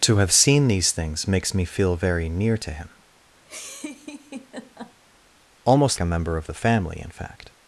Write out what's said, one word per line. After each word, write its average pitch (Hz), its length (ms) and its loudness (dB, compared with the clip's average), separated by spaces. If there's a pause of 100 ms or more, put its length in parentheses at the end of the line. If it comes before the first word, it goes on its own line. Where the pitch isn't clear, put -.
To 107 160 4
have 98 140 4
seen 143 360 6
these 95 240 2
things 78 360 -4
makes 95 260 0
me 95 100 2
feel 90 320 0
very 85 320 0
near 104 300 0
to - 140 -8
him, 78 180 -12 (2750)
almost 135 360 4
a 87 60 0
member 82 320 -2
of 78 100 -6
the 80 80 -10
family, 98 460 -2
in - 100 -14
fact. - 420 -16 (160)